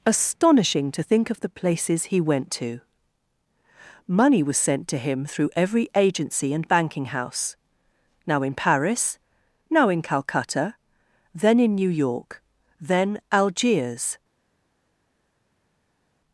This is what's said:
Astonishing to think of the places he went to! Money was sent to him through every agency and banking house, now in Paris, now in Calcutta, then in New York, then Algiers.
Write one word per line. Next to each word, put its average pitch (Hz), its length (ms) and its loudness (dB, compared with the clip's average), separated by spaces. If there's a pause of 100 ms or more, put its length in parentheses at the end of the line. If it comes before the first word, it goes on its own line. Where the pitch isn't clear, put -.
Astonishing 220 880 2
to 170 100 -4
think 220 280 2
of 220 120 -6
the 185 80 -6
places 170 560 -2
he 185 160 0
went 151 300 0
to! 120 280 -8 (1300)
Money 214 380 4
was 139 120 -2
sent - 300 -2
to 151 100 -6
him 135 280 -4
through 147 320 -2
every 208 360 0
agency 175 600 0
and 156 160 -4
banking 156 380 0
house, 123 500 -8 (680)
now 147 160 0
in 135 140 -4
Paris, 165 640 0 (500)
now 302 200 4
in 175 120 0
Calcutta, 143 720 -4 (600)
then 214 240 4
in 220 160 2
New 190 140 0
York, 143 520 -2 (380)
then 185 400 0 (140)
Algiers. 190 880 0 (2250)